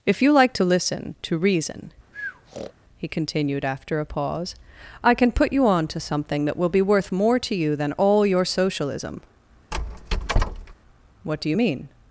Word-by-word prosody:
If 200 +4 +1
you 280 +3 +7
like 260 -4 +6
to 195 - 0
listen 180 -3 0
to 170 - -2
reason,' 175 -3 -1 1.1
he - - -8
continued 150 -3 -3
after 135 +3 -3
a - - -5
pause, 155 +4 -5 0.5
'I 240 0 +6
can 245 0 +4
put 295 +2 +1
you 275 -1 +4
on 175 -7 +3
to 165 +1 -7
something 150 -1 -3
that 145 - -2
will 175 +1 +1
be 190 +3 +3
worth 195 -1 +2
more 215 +6 +2
to 230 -2 -3
you 155 -4 -1
than 145 0 -3
all 205 +4 +4
your 185 -2 +2
Socialism.' 185 -6 -3 2.0
'What 155 -1 -5
do 155 - -4
you 155 - 0
mean?' 235 +2 -1
180 Hz, 170 wpm, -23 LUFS, 150-205 Hz, 2.0 s, you